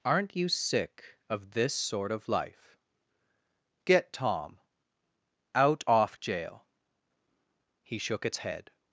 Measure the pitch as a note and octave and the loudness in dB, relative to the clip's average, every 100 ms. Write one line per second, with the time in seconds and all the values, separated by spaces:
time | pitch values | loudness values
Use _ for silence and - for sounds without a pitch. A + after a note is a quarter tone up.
0 | B2+ E3 G3+ F3+ F3 - - B2 - - | 2 0 0 -2 -2 -2 0 0 -2 -10
1 | - - _ G#2+ G2 A2+ C3 - - G#2+ | -20 -20 _ -6 -4 -2 0 -2 -4 -4
2 | G2 A2 - G2 C#2+ - - _ _ _ | -2 -4 0 0 -2 -12 -20 _ _ _
3 | _ _ _ _ _ _ _ _ - F3+ | _ _ _ _ _ _ _ _ 4 4
4 | - - B2+ F2 D2 - _ _ _ _ | 4 -4 -2 -2 -6 -14 _ _ _ _
5 | _ _ _ _ _ B2 C#3 D3+ - A2+ | _ _ _ _ _ 2 2 2 4 4
6 | G#2+ - - F2+ E2 G2+ _ _ _ _ | 4 -2 -6 -4 -6 -14 _ _ _ _
7 | _ _ _ _ _ _ _ _ _ A2 | _ _ _ _ _ _ _ _ _ -8
8 | - G#2+ A#2 - G2 E2 - _ _ | -4 -4 -4 -6 -8 -8 -12 _ _